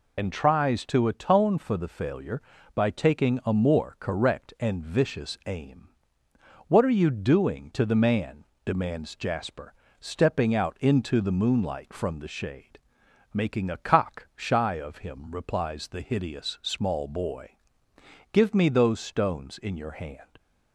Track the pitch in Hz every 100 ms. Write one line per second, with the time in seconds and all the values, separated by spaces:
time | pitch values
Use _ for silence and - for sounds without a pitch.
0 | _ - 101 - 147 156 143 113 - 131
1 | 117 - - 196 214 190 - 98 85 -
2 | 76 67 67 131 _ - - - 107 -
3 | 156 151 131 123 - 107 123 151 - -
4 | - 98 123 98 - - 117 95 80 95
5 | 135 - 71 - - 90 67 64 - _
6 | _ _ _ _ _ - _ 185 262 220
7 | 165 113 98 185 165 69 71 - 110 110
8 | 117 117 71 71 - _ - 92 90 85
9 | 78 - 92 85 - - - _ _ _
10 | - - 160 - 117 113 92 - 135 143
11 | 110 120 98 92 113 123 82 67 71 -
12 | 98 80 76 - 82 67 _ - _ _
13 | _ _ _ 104 107 107 95 82 - 156
14 | - - - - - 117 113 82 73 -
15 | 85 67 78 87 - 95 80 78 - 92
16 | - 110 87 71 - - - - 98 80
17 | 71 78 87 65 65 _ _ _ _ _
18 | - - _ 196 220 196 165 127 117 110
19 | - - 101 78 67 - 107 87 76 80
20 | 80 69 - - _ _ _